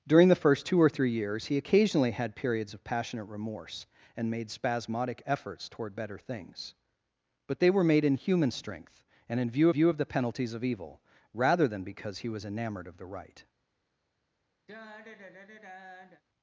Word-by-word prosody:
During 170 +4 +9
the 180 - +8
first 145 -5 +3
two 180 -2 +3
or 155 - +8
three 135 -4 0
years 110 -1 -4
he 145 - -1
occasionally 165 - +4
had 115 -1 -5
periods 110 -5 -3
of 105 - -18
passionate 120 -2 -5
remorse, 105 +1 -10 0.3
and 115 -1 -3
made 115 -1 -6
spasmodic 120 +1 -4
efforts 140 0 -5
toward 110 -4 -10
better 105 -3 -8
things. - - -11 0.7
But 135 - -5
they 180 - +7
were 190 0 +4
made 155 -2 +5
in 140 -2 +3
human 165 -3 +1
strength, - - -12 0.3
and 120 +1 -2
in 120 -2 -2
view 155 +7 +5
view 165 +1 +4
of 170 - +1
the 145 - -2
penalties 120 -2 -3
of 115 - -9
evil, 125 -5 -5 0.3
rather 145 +7 +4
than 105 -5 -7
because 100 0 -10
he 120 - -7
was 110 -2 -8
enamored 105 -3 -7
of 90 -1 -18
the - - -14
right. - - -15
120 Hz, 170 wpm, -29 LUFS, 110-145 Hz, 0.7 s, During